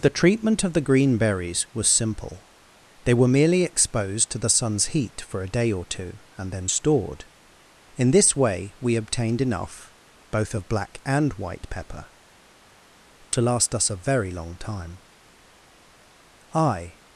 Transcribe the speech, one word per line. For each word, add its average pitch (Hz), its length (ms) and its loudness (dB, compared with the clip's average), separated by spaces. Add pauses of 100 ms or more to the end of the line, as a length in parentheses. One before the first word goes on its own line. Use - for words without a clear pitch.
The 143 80 4
treatment 214 540 2
of 180 100 0
the 165 80 0
green 135 380 4
berries 92 560 0
was 107 120 0
simple; - 600 -2 (560)
they 123 100 2
were 123 140 6
merely 156 340 4
exposed 110 680 0
to 117 80 -6
the 110 100 -2
sun's 107 480 0
heat 120 240 -4
for 95 220 -8
a 92 80 -8
day 117 200 0
or 90 140 -4
two, 92 320 -10 (200)
and 92 140 -8
then 92 180 -4
stored: 131 580 0 (720)
in 127 160 4
this 202 240 6
way 98 420 0
we 120 160 0
obtained 113 460 -2
enough, 104 560 -4 (340)
both 107 240 -2
of - 140 -6
black 101 360 -4
and 139 280 0
white 95 360 -10
pepper, - 440 -12 (1200)
to 127 100 0
last 120 320 0
us 113 160 -2
a 101 80 -4
very 107 340 -2
long 85 240 -10
time. 90 460 -10 (1500)
I 107 440 -2 (180)